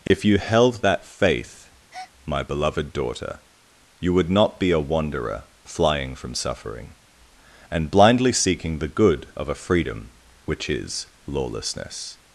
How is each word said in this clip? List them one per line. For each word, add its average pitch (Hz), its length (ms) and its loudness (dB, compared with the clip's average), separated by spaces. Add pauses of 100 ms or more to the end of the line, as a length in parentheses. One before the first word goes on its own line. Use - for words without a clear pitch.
If - 220 0
you 104 140 4
held 117 440 2
that 95 240 0
faith, - 680 -2 (540)
my 71 160 -4
beloved 73 520 -4
daughter, - 480 -8 (580)
you 87 140 0
would 87 160 4
not 101 320 2
be 92 100 2
a 80 80 4
wanderer 69 640 -4 (220)
flying 71 500 0
from 64 200 -12
suffering, - 580 -10 (760)
and 80 220 -4
blindly 120 400 6
seeking 82 480 -2
the 78 80 -4
good 76 480 2
of 73 140 -6
a 73 60 -4
freedom 60 560 -2 (340)
which - 240 -6
is 50 380 -6 (200)
lawlessness. - 880 -8 (180)